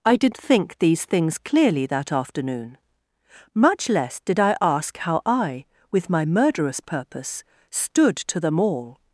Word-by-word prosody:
I 225 +2 +6
did 260 0 +2
think 240 - +1
these 165 -2 +3
things 165 -5 0
clearly 255 - +2
that 140 +2 -4
afternoon. 130 -2 -5 0.8
Much 300 - +4
less 135 - -1
did 195 +1 -1
I 205 +1 +4
ask 145 +2 0
how 165 -2 -1
I, 220 - -1 0.3
with 190 -2 -1
my 160 -3 +1
murderous 165 - +1
purpose, 435 -1 -8 0.3
stood 295 - +3
to 180 - -1
them 165 +1 0
all. 130 - -2
175 Hz, 150 wpm, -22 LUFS, 140-230 Hz, 0.8 s, I